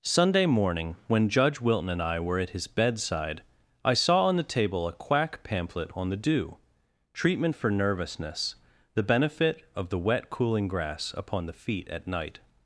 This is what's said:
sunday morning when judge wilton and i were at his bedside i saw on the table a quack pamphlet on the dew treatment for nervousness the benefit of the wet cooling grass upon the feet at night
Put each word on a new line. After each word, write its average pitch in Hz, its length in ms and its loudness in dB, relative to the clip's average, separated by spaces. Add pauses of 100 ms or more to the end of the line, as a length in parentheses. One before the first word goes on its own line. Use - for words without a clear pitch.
sunday 185 440 4
morning 87 480 2 (120)
when 110 220 4
judge 131 320 2
wilton 113 260 2
and 87 140 -2
i 82 180 0
were 87 200 0
at 90 100 -2
his 87 160 -6
bedside 87 800 -2 (420)
i 127 80 4
saw 180 320 4
on 185 100 2
the 170 80 0
table 92 440 0
a 85 60 -4
quack - 500 -2
pamphlet 85 520 -4
on 92 140 -2
the 98 80 -2
dew 120 400 -2 (560)
treatment 165 420 0
for - 140 -2
nervousness 95 880 -2 (400)
the 110 80 0
benefit 147 600 0 (120)
of 92 140 -4
the 95 100 -2
wet 110 320 -2
cooling 113 360 0
grass 82 480 -4
upon 90 300 -4
the 82 80 -8
feet 92 340 -6
at 82 200 -10
night 87 320 -6 (260)